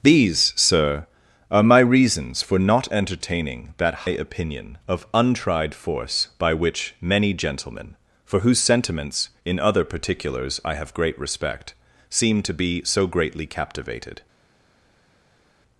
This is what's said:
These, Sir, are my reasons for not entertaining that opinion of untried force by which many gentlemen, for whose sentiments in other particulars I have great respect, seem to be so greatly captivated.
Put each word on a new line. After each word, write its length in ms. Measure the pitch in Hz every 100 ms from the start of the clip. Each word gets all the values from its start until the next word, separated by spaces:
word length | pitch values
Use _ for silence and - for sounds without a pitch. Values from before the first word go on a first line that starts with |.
These, 500 | 139 160 104 78 -
Sir, 500 | - - 87 73 73 - _ _ _ _
are 100 | 101
my 180 | 110 123
reasons 640 | 123 127 127 87 62 -
for 160 | - 95
not 340 | 95 117 -
entertaining 840 | 107 95 87 - 85 76 60 55 -
that 300 | 85 - 92
opinion 720 | 78 80 - 80 64 50 - -
of 200 | 90 -
untried 640 | 113 123 120 - 82 78
force 540 | - - 69 60 - - _
by 160 | 85
which 400 | 80 85 - - _
many 320 | 87 101 104
gentlemen, 640 | 87 80 67 69 53 - - _ _
for 160 | _ 98
whose 200 | 117 120
sentiments 680 | - 120 120 82 71 - - _
in 140 | 85 90
other 260 | 107 95
particulars 760 | 80 85 - 90 76 64 67 -
I 120 | 80 73
have 180 | 76
great 240 | - 80 62
respect, 560 | 71 - 73 - - - _ _ _
seem 340 | - 117 107
to 100 | 95
be 300 | 82 90 87
so 240 | - - 92
greatly 400 | 85 80 78 78
captivated. 760 | - 73 - 62 58 - - _ _ _ _ _ _ _ _ _ _ _ _ _ _ _